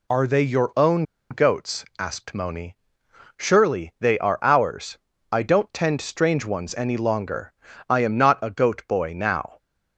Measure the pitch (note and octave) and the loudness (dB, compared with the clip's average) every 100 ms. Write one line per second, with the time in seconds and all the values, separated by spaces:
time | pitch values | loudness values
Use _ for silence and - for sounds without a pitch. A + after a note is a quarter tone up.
0 | _ B2+ C3 C#3 C#3+ B2+ B2 - D#3 E3+ | _ 0 2 2 2 0 0 4 4 2
1 | D#3+ _ _ C3 C#3+ G2 - - - - | -2 _ _ 2 2 2 -6 -12 -12 -12
2 | F2+ - - G#2 F2+ E2+ F2 _ _ _ | -10 -10 -10 -6 -6 -6 -12 _ _ _
3 | _ _ - - - F#3+ G3+ G#2 E2 _ | _ _ -20 -12 2 4 4 0 -8 _
4 | A#2+ A2 G2+ - B2+ C#3+ G2+ - - - | 0 2 0 0 2 2 2 -6 -14 -18
5 | _ _ _ A#2 A2+ F#3 G#3 - D#3+ D3 | _ _ _ -4 2 0 0 -4 -2 -2
6 | - - E3 D#3 G#2+ F#2+ F2 - B2 A#2+ | -6 -2 0 0 -2 -6 -6 -6 -4 -2
7 | A2+ G#2+ F#2 B1+ G#2+ _ - - - B2+ | 0 -2 -4 -8 -10 _ -20 -20 -2 0
8 | A#2 A2 C#3 C#3 A2 G2+ B2 A2 - G2+ | 0 4 2 2 -4 0 0 0 -4 -2
9 | E2 F2 G#2 F2 - - _ _ _ | -2 -4 -2 -2 -6 -16 _ _ _